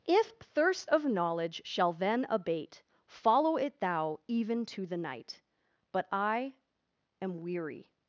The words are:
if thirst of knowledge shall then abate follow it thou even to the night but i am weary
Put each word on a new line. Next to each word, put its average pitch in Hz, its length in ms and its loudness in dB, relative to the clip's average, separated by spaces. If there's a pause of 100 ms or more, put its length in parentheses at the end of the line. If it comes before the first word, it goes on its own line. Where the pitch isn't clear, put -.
if 392 340 4
thirst - 520 0
of 302 160 4
knowledge 170 580 0
shall 175 300 2
then 208 360 0
abate 170 540 -2 (220)
follow 294 500 4
it - 240 -2
thou 160 480 -2
even 233 400 -2
to 196 180 -8
the 175 120 -6
night 143 440 -10 (500)
but 185 200 -2
i 220 420 -2 (680)
am 180 200 -6
weary 165 500 -8 (180)